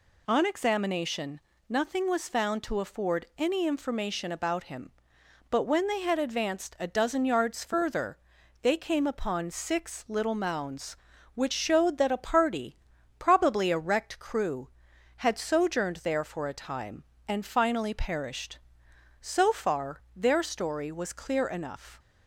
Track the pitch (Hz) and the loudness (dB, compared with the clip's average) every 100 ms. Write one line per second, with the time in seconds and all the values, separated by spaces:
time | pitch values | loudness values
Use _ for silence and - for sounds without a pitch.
0 | _ _ - 247 392 403 240 214 196 180 | _ _ 0 2 2 0 0 2 0 -2
1 | 165 - 143 147 _ _ _ 247 302 370 | -2 -4 -6 -10 _ _ _ -2 0 0
2 | 381 359 - 240 208 214 - 208 196 - | 0 0 0 0 0 -2 -2 -2 -2 -2
3 | 190 170 - - 320 381 330 285 - 226 | 0 0 -2 -4 -2 0 0 -2 -2 -2
4 | 208 - 180 170 170 175 - 131 - _ | -2 -4 -6 -2 -2 -2 -4 -12 -12 _
5 | _ _ _ _ _ 233 180 311 403 415 | _ _ _ _ _ 0 4 2 2 0
6 | 359 320 285 233 208 190 - - 175 214 | 0 0 0 0 -2 -4 -10 -8 -2 0
7 | 233 269 262 233 233 - - 339 339 175 | 2 2 2 4 2 -2 -2 0 2 0
8 | 110 - _ _ - _ 240 320 - 311 | -2 -6 _ _ -20 _ 0 2 0 2
9 | 285 - 220 175 170 - - 330 - - | 2 0 -2 -2 -4 -8 -2 -2 -2 -16
10 | - 214 220 220 185 160 143 135 - - | -4 -2 0 0 -2 -2 -4 -8 -12 -16
11 | _ - - - 262 - - 320 349 285 | _ -20 -14 -2 -2 0 4 4 4 4
12 | 269 254 - 330 320 165 120 - _ - | 2 2 4 4 4 0 -8 -14 _ -20
13 | - _ - 359 320 208 185 165 160 208 | -20 _ 4 6 6 4 2 2 2 0
14 | - - - 220 196 127 131 - - - | -2 -16 -4 -2 0 -2 -8 -20 -20 -20
15 | - - 247 226 - 320 349 262 190 170 | -20 0 0 0 0 2 4 2 -2 -2
16 | 170 151 156 165 143 139 - 131 107 107 | 0 0 -2 -4 -6 -6 -8 -8 -8 -12
17 | - _ - 208 202 247 226 233 214 220 | -18 _ -4 -4 0 2 2 2 -2 -2
18 | - 160 131 131 - - - - - - | -2 -2 -4 -8 -12 -14 -20 -20 -20 -20
19 | - - - - 392 440 190 147 139 151 | -20 -18 -4 4 4 4 0 -2 -4 -10
20 | - 190 233 311 320 - 170 151 147 160 | -18 -2 2 2 0 -4 -4 -2 -6 -6
21 | 175 - - 269 254 180 143 - - - | -8 -8 -2 0 0 -4 -8 -10 -16 -20
22 | _ _ | _ _